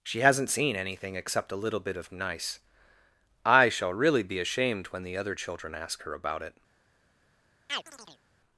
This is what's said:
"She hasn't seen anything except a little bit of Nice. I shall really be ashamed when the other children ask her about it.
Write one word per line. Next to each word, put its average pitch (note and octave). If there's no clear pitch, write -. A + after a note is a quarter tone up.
"She -
hasn't C3+
seen C#3
anything F#2+
except -
a G2
little G#2+
bit F#2+
of F2
Nice. F2+
I B2
shall F#2
really B2
be F#2
ashamed G#2
when F#2
the F2+
other G2
children E2+
ask D#2+
her D2+
about D2+
it. D#2+